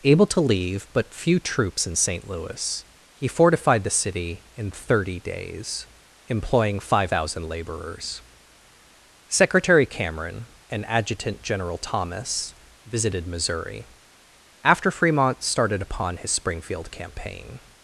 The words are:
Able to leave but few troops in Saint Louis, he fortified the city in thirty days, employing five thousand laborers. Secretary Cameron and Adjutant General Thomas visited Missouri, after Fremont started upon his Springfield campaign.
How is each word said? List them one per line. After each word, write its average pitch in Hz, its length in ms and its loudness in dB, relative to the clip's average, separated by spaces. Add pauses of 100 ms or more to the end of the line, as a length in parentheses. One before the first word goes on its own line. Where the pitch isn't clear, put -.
Able 151 240 8
to - 140 2
leave 95 520 2
but - 200 0
few 170 260 2
troops - 460 -2
in 87 100 -6
Saint - 320 -2
Louis, - 580 -6 (280)
he - 140 -4
fortified 147 580 4
the - 60 -2
city 87 540 -2 (120)
in 104 140 -6
thirty 95 500 0
days, 87 680 -10 (400)
employing 107 520 2
five 101 300 2
thousand 82 420 -2
laborers. 82 720 -8 (1080)
Secretary 175 580 4
Cameron 87 600 -6 (220)
and 110 200 -6
Adjutant 110 540 -2
General 90 340 -4
Thomas 95 760 -6 (300)
visited 107 400 -2
Missouri, 85 600 -6 (800)
after 175 260 6
Fremont 143 520 2
started 104 380 0
upon 90 360 -4
his - 160 -6
Springfield 82 580 -6
campaign. - 720 -12 (220)